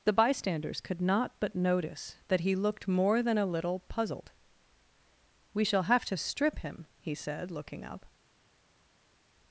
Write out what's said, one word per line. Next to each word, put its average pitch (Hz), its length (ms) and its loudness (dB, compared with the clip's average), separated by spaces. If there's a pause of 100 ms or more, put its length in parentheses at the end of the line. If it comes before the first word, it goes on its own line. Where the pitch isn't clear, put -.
The 214 100 4
bystanders 190 680 2
could 175 200 -4
not 190 380 2
but - 160 -2
notice 180 600 0 (100)
that 180 140 2
he 190 140 2
looked 208 320 -2
more 196 340 4
than 233 160 2
a 208 80 2
little 175 360 -2
puzzled. - 500 -4 (1200)
"We 214 100 2
shall 202 200 2
have 233 220 2
to 185 120 -4
strip - 420 -2
him," - 280 -10 (100)
he - 160 -6
said, 160 380 -8
looking - 340 -10
up. - 220 -14 (1400)